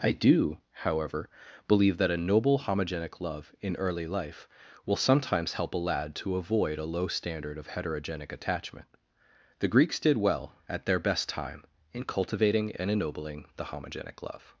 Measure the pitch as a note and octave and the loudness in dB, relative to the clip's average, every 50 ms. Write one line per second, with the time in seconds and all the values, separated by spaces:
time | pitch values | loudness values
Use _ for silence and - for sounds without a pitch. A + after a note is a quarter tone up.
0 | - - D#2 D#2 - B2 E3 E3+ G2+ D2+ D#2 - _ _ _ - - F2+ D#2+ D#2+ | 2 0 0 4 6 6 6 6 4 0 -2 -6 _ _ _ -4 -2 0 0 0
1 | D#2 D2+ - D#2 F2 - _ - - - - - _ - G#2+ G#2 G2+ G2 F2+ E2+ | -2 -2 -4 -6 -8 -8 _ -20 -20 -20 -20 -18 _ 4 6 8 8 6 6 4
2 | G2 F2 F2 E2+ E2+ F2+ G2+ A2 A#2 C#3 C#3 C#3 - - F#2+ G2+ F#2+ - F#2 E2+ | 2 2 2 0 2 4 4 4 4 4 0 2 0 0 0 0 0 -2 -2 -4
3 | E2+ E2 - - F2+ E2 D2+ D2+ D2+ - - _ - G2 F2 - F#2+ F#2 F2 E2+ | -4 -6 -8 -6 -6 -6 -6 -6 -10 -14 -14 _ -4 -4 -2 0 -2 -2 -2 -2
4 | E2 D#2+ F#2 G2 D#2+ D2+ - - - _ _ - - - - - _ - G2+ - | -4 -4 -4 -4 -4 -6 -10 -14 -20 _ _ -20 -20 -20 -20 -12 _ -2 0 2
5 | - - C3 C#3+ C#3 - - E2+ F2 - - - F2 D#2 - F2 E2+ F2 D#2+ D2 | 4 6 6 4 4 2 0 0 0 -2 -2 -4 -4 -2 -2 -2 0 0 0 0
6 | D2+ D2+ D2 - - F#2+ F#2 F#2 E2+ E2+ A2 A2 F#2 D#2 D2+ D#2 D#2 D#2+ E2 F2 | -2 -4 -8 -6 -2 -2 -2 -2 0 0 2 2 2 0 0 -4 -4 -4 -2 -2
7 | F2+ F2 - - - F2 E2 D#2 C#2+ D2 D2 D2+ D2+ - - - F2 E2+ D#2+ D2+ | -2 -2 -4 -6 -6 -6 -6 -4 -6 -8 -8 -8 -10 -8 -8 -6 -4 -4 -4 -4
8 | D2 D#2+ D#2+ D2+ D2+ - F2 - - - F2+ E2+ - - - - - _ _ _ | -6 -6 -8 -8 -8 -10 -12 -6 -4 -2 -2 -2 -4 -10 -16 -16 -18 _ _ _
9 | _ _ _ _ _ _ _ _ _ _ _ _ - F2+ F#2+ B2+ D3+ - - - | _ _ _ _ _ _ _ _ _ _ _ _ -2 4 6 6 6 6 0 0
10 | - D#3 C#3+ A#2 G2+ G2+ E2 C2+ C2 - - _ _ - F2+ F2 _ - F#2+ F2+ | 2 2 2 4 2 2 2 0 -4 -10 -14 _ _ -8 -8 -4 _ 0 0 2
11 | E2 G2+ F#2 - - - - - C#2+ C2+ D2 - - _ _ _ _ _ - B2 | 2 0 0 0 -2 -4 -6 -6 -6 -8 -10 -12 -18 _ _ _ _ _ -12 -8
12 | A#2 - - G2 F#2+ - - G2 G#2+ G#2 G2+ G#2+ G#2+ G#2+ - - F2+ G2 G#2+ G#2+ | -8 -4 -2 -2 -2 -2 0 2 2 2 4 2 -2 -2 -4 -4 -2 0 0 0
13 | E2+ D2+ D2 D2+ D2+ D2+ D2 D#2 F#2 - _ - E2 - - D2 - - - - | 0 -2 -4 -6 -8 -8 -8 -10 -12 -16 _ -10 -8 -8 -8 -10 -10 -10 -10 -10
14 | - - - - - - - - - - - _ | -10 -10 -12 -10 -10 -10 -10 -12 -16 -20 -20 _